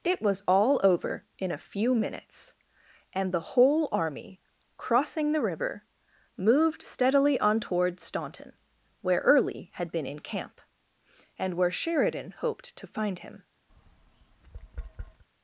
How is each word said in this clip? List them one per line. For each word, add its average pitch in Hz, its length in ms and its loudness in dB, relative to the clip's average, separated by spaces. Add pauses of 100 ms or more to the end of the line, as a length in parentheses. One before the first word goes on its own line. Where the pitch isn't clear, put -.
It 359 180 -2
was 202 260 0
all 208 360 4
over - 420 2 (120)
in 185 140 -4
a 143 80 -4
few 226 340 -2
minutes, - 600 -4 (580)
and 190 180 -2
the 170 220 -4
whole 285 380 6
army, 160 500 -4 (340)
crossing 294 560 0
the 302 120 2
river, 175 420 -2 (500)
moved 285 460 2
steadily 277 580 2
on 214 200 2
toward 180 400 0
Staunton, - 540 -8 (480)
where 180 180 2
Early 196 540 2
had 170 180 -6
been 151 160 -4
in 147 140 -8
camp, - 400 -8 (760)
and 185 180 -4
where 175 160 2
Sheridan 180 600 -2
hoped - 460 -6
to 190 100 -12
find 208 320 -4
him. - 240 -16 (2000)